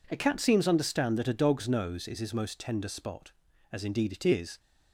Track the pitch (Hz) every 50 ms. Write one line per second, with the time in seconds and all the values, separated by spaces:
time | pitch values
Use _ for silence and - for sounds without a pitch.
0 | - - 226 - - 285 294 - - - 226 202 160 185 175 156 147 - - -
1 | 135 117 113 107 127 131 117 107 147 147 147 131 104 123 123 117 95 87 87 87
2 | - - - 101 113 104 110 113 107 101 - _ - - 113 104 98 101 - -
3 | - 104 85 - _ - _ _ _ _ _ _ _ _ - 101 98 104 101 117
4 | 110 104 - - - 180 147 90 87 - - - _ _ _ _ _ _